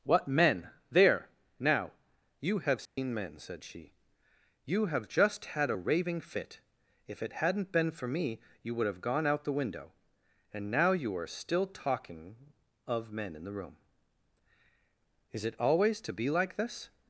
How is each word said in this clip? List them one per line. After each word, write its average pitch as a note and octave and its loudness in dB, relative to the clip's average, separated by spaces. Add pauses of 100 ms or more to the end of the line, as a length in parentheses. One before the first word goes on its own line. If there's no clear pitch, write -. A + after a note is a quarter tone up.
"What D#3 4
men? C3+ 4 (200)
There, C#3 6 (300)
now, B2 0 (480)
you F#3 -2
have C3+ 0
seen C3 -4
men," E2 -6
said E2+ -10
she. - -16 (720)
"You G3+ 0
have C3+ -2
just - 2 (100)
had C#3+ 2
a A2 0
raving E3 0
fit; - -8 (480)
if G#2 -8
it - -6
hadn't F#3+ 0
been E3 2
for C3 -8
me C3 -2 (200)
you A#2 -6
would A#2 0
have F#2 -4
gone C#3 0
out D3 0
the C#3+ 0
window, E2 -6 (580)
and G2+ -6
now D#3+ 4
you B2+ -2
are E2+ -4
still - -2
talking A2 -6 (500)
of A2+ -4
men G2 -6
in E2 -10
the G2+ -6
room. F2+ -8 (1500)
Is G#2+ -6
it A2+ -4
always F3 2
to - -8
be A2+ -2
like F#3 0
this?" - -4 (200)